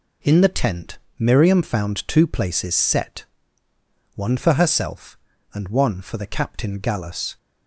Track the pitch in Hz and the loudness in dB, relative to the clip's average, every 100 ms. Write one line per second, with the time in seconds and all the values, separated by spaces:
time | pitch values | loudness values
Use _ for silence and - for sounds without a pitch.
0 | _ _ 139 160 185 - 113 87 85 - | _ _ 2 4 4 2 -2 -2 -10 -18
1 | _ _ 117 131 170 190 - 113 104 101 | _ _ 4 6 6 4 2 -2 -2 -4
2 | - 156 165 - 95 - 90 - - 135 | 0 2 2 0 -2 -4 -4 -2 0 -2
3 | - - - _ _ _ _ _ _ _ | -4 -14 -20 _ _ _ _ _ _ _
4 | _ - 101 127 - 139 170 - 80 - | _ -8 -4 0 2 2 2 0 -4 -8
5 | - _ _ _ _ 101 95 117 139 92 | -20 _ _ _ _ -10 -4 0 0 -2
6 | 101 104 101 - 147 - 107 98 104 101 | -8 -10 -6 -4 -4 -6 -6 -4 -4 -4
7 | 85 - - - _ _ | -8 -10 -12 -12 _ _